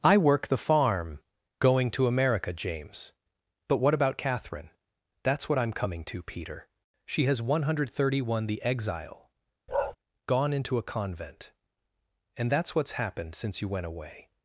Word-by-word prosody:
I 200 - +9
work 145 -7 +5
the 135 - +2
farm! 100 - +2 0.4
Going 130 -2 +5
to 130 +1 +3
America, 120 -7 +2
James! 80 -2 -4 0.5
But - - +3
what 140 +3 +4
about 140 -3 +2
Catherine?"" 125 -4 -4 0.5
That's 135 +2 +1
what 150 -3 +2
I'm 120 -2 0
coming 85 -6 -4
to, 90 - -5
Peter. - - -10 0.4
She - - +1
has 135 -2 +3
one 140 +7 +1
hundred 150 -3 0
thirty 135 -3 +1
one 110 -1 -1
THE 105 0 -4
EXILE. 110 -9 -3 1.0
gone 135 +3 +2
into 135 -2 -1
a 115 - -4
convent. 95 -6 -7 0.8
And 120 0 -2
that's 165 +5 +2
what's 150 -5 +1
happened 85 -6 -5
since 105 0 0
you 100 - -3
went 95 -3 -4
away. 80 -2 -12
125 Hz, 160 wpm, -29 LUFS, 100-140 Hz, 1.0 s, I